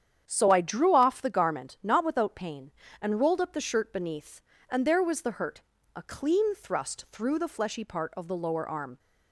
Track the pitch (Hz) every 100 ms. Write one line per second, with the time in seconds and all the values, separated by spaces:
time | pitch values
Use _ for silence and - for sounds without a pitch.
0 | _ _ _ - 202 185 170 214 359 311
1 | 247 - 262 190 165 147 131 - 196 294
2 | 330 254 208 - 180 143 131 _ - -
3 | 214 214 285 349 349 302 - 226 220 190
4 | 175 151 - - _ _ _ - 262 349
5 | 349 311 240 185 156 - _ _ _ -
6 | - - 285 370 440 392 - 160 - -
7 | - - 240 302 330 - 214 - - 170
8 | 160 - 170 180 170 160 - 156 135 123
9 | _ _ _